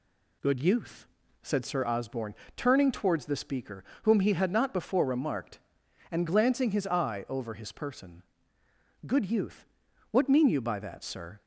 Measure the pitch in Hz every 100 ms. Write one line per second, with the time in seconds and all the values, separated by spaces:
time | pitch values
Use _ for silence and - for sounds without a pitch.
0 | _ _ _ _ 139 131 160 226 - -
1 | - _ _ _ - 139 120 135 120 120
2 | 113 120 107 - - - 247 269 277 -
3 | 190 165 139 143 - 131 - 98 - -
4 | 214 214 196 165 185 208 262 185 - 185
5 | 135 123 151 104 - - _ _ _ _
6 | - 170 165 196 233 247 247 208 190 180
7 | 135 104 - 135 117 90 - - 143 -
8 | 90 87 _ _ _ _ _ _ _ _
9 | 143 269 185 226 131 - _ _ _ _
10 | _ 233 277 277 294 143 117 104 98 -
11 | - 98 85 104